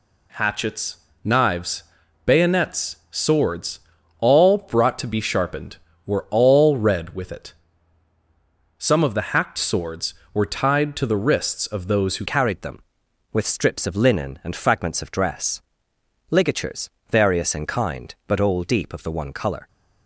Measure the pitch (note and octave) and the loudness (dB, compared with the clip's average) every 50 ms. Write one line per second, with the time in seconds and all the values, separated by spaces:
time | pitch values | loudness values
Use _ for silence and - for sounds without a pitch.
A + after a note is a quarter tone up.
0 | _ _ _ _ _ _ - - A2 G#2 G#2 - - G#2+ - - - - - _ | _ _ _ _ _ _ -6 -2 -2 -2 -2 -2 -6 -6 -6 -6 -10 -10 -12 _
1 | _ _ _ _ _ G#2+ A#2 C3 B2+ G#2+ F2+ F2 F2 - - - - _ _ _ | _ _ _ _ _ 0 2 4 4 2 0 -2 -4 -8 -10 -10 -12 _ _ _
2 | _ _ _ _ _ - C3 D#3+ F3 F3 F3+ F#3 E3 - - - - - - _ | _ _ _ _ _ 2 4 4 4 2 2 0 -2 -2 -4 -8 -8 -8 -12 _
3 | _ _ - - - - D#3 D3+ B2+ F2+ F2 E2+ - - - - _ _ _ _ | _ _ -8 -4 0 2 2 2 2 0 -2 -6 -10 -12 -12 -14 _ _ _ _
4 | _ _ _ _ A2+ A#2+ C#3 D3+ F3 F#3+ G3+ G3 G3+ - - A#2 A#2 B2+ - - | _ _ _ _ 4 6 6 8 8 6 4 2 -2 0 2 2 2 2 0 -2
5 | - A#2+ G#2+ A2 G#2 - - G2+ F2+ E2+ - C#2+ D#2 - - - _ _ _ _ | -8 -4 -4 -4 -4 0 0 0 -2 -2 -4 -10 -12 -12 -16 -20 _ _ _ _
6 | _ G2+ G2+ F#2+ - - G#2 A2 B2 C3 C3+ C#3+ D3+ D#3 C#3+ B2 G#2 G#2+ G2 E2+ | _ -4 -4 -4 -2 0 2 4 6 8 8 8 6 4 4 4 2 2 2 0
7 | D#2+ E2 - F#2 F2+ - - - - - - _ _ _ _ _ _ _ _ _ | -4 -8 -10 -10 -10 -10 -12 -14 -16 -20 -20 _ _ _ _ _ _ _ _ _
8 | _ _ _ _ _ _ _ _ _ _ _ _ _ _ _ _ - - D3 E3 | _ _ _ _ _ _ _ _ _ _ _ _ _ _ _ _ 0 2 2 4
9 | E3 C3 G2 G#2+ - - - D3+ F3+ - - - - - - F#2+ E2+ E2 E2 F2 | 4 2 0 -2 -4 0 -2 -2 -2 -2 -6 -8 -4 -2 -2 -2 -2 -4 -8 -8
10 | - - - - _ _ _ G#2 G2+ - - - - C3+ C#3+ D3 D3+ D3 C#3+ - | -8 -10 -10 -12 _ _ _ -2 -2 0 -2 -2 0 2 2 2 0 -2 -2 -4
11 | C3+ A2 A2 G2+ G#2 C3+ D3 F2 - - - - - - - G2+ F2+ F#2 G#2+ G2+ | -2 0 0 0 2 2 2 2 0 -6 -6 -6 -8 -6 -6 -8 -2 0 0 2
12 | G2 F#2+ - - G2+ - - C#3+ C3 A2+ F#2 - - C#2 - - _ _ _ _ | 2 0 -2 -4 -6 -4 -2 0 0 0 -2 -4 -8 -12 -12 -14 _ _ _ _
13 | _ _ _ _ _ _ - A2 - - - - - A#2+ - - - G2 E2+ G2+ | _ _ _ _ _ _ -4 -2 -2 -2 -4 0 0 -2 -2 -2 -6 -4 -2 2
14 | A#2 C3 A2+ E2 C#2 C2+ C2+ - - E2+ E2 - - C3+ C#3+ - - E2 D#2+ - | 2 2 2 2 -2 -6 -10 -10 -8 -8 -8 -2 0 0 0 0 -2 -6 -6 -6
15 | D#2 - - F#2+ F#2+ E2+ - - - - - - _ _ _ _ _ _ _ _ | -10 -6 -4 -2 -2 -2 -2 -6 -8 -8 -8 -8 _ _ _ _ _ _ _ _
16 | _ _ _ _ _ _ D#3 E3+ F3+ D3+ B2 - - - - - - - _ _ | _ _ _ _ _ _ 0 0 2 0 -2 -4 -6 -8 -8 -10 -14 -14 _ _
17 | _ _ - A2 G#2+ G2 F2+ F2 D#2 - - D#2 D2+ - - B2+ A2+ F2+ C#2+ B1+ | _ _ 4 4 4 4 4 2 0 -2 -4 -6 -6 -4 -4 -4 -4 -4 -4 -8
18 | A#1+ - - _ _ - G#2+ F#2 G2+ G#2 F#2 F2+ F2 - - G#2 D2+ _ - D#2 | -12 -16 -20 _ _ -4 0 0 2 0 0 -2 0 0 -2 -2 -2 _ -12 -10
19 | - E2 D#2+ D#2+ D2 C#2 C#2 - - G#2+ D#2+ - - _ _ _ _ _ _ _ | -8 -6 -6 -6 -6 -8 -10 -6 -6 -4 -6 -6 -12 _ _ _ _ _ _ _
20 | _ | _